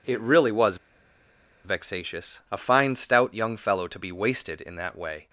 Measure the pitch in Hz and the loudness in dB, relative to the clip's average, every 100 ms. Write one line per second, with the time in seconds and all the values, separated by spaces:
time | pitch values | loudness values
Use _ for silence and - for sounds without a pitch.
0 | - 120 113 160 131 107 110 90 _ _ | -4 -4 4 4 6 4 2 2 _ _
1 | _ _ _ _ _ _ 92 92 - 92 | _ _ _ _ _ _ -6 -6 -4 -8
2 | 85 82 - - _ 98 - 127 139 127 | -6 -10 -12 -16 _ -8 2 4 4 -4
3 | - 120 117 107 113 110 - 95 90 92 | 4 4 4 0 -4 -2 0 0 -2 -8
4 | 92 90 110 127 - 78 - 85 90 - | -10 -2 0 0 -6 -10 -10 -10 -10 -8
5 | 82 78 _ | -10 -10 _